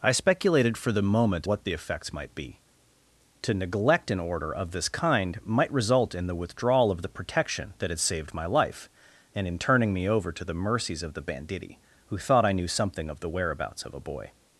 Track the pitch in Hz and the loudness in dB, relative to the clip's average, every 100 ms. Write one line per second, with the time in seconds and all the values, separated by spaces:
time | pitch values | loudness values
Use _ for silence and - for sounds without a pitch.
0 | 135 127 - 185 202 156 117 113 127 104 | 4 4 4 4 4 6 4 2 0 2
1 | 98 110 113 87 92 104 - 78 - 80 | 4 4 4 2 0 -2 -2 -4 -4 -6
2 | - 78 69 - 65 - _ _ _ _ | -6 -10 -10 -10 -12 -14 _ _ _ _
3 | _ _ _ _ - 98 92 101 117 170 | _ _ _ _ -2 0 0 2 4 4
4 | - 95 85 85 78 90 87 87 - - | 2 -2 -2 -4 -4 -4 -4 -4 -6 -2
5 | 170 123 92 92 - 113 160 135 107 127 | 2 2 0 -6 -2 0 2 0 2 2
6 | 110 90 90 85 85 - 120 131 113 87 | 2 -2 -4 -4 -6 -4 2 4 4 2
7 | 82 - 87 - 156 - 73 - 90 82 | -4 -10 -2 -2 -2 -6 -8 -6 -4 -2
8 | - 82 76 80 82 135 110 - - _ | -2 -2 -6 -6 0 2 2 -2 -18 _
9 | - _ _ 104 92 87 - 127 110 95 | -20 _ _ -4 -2 -2 4 4 4 2
10 | 92 110 87 82 90 82 98 117 - 80 | 2 2 0 -6 -6 -4 -2 -2 -4 -6
11 | 82 73 76 69 69 90 95 - _ _ | -8 -8 -8 -8 -8 -8 -10 -18 _ _
12 | _ 101 - 127 107 95 87 - 98 - | _ -8 4 4 6 2 0 -2 -2 -2
13 | 78 73 85 90 87 73 60 - - 69 | -8 -6 -6 -2 -2 -4 -8 -10 -12 -12
14 | 67 69 50 _ _ | -10 -10 -10 _ _